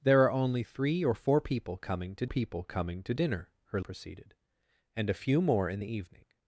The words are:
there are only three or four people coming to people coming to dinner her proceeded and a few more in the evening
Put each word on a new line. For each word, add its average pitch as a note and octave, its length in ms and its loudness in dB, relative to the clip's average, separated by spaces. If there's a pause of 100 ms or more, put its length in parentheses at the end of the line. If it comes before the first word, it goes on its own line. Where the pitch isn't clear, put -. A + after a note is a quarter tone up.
there C3+ 200 6
are B2+ 80 4
only B2+ 320 0
three D#3 420 -2
or B2 80 4
four C3+ 260 2
people A2+ 380 -4
coming F#2 380 -4
to B2 100 -4
people G#2+ 400 -4
coming F2 400 -4
to A#2+ 100 -4
dinner B2 380 -2 (140)
her G2+ 160 -4
proceeded - 540 -12 (600)
and G#2+ 140 0
a - 120 -2
few C#3+ 200 4
more G#2 300 2
in G2+ 80 -4
the G#2 120 -8
evening G#2 360 -10 (220)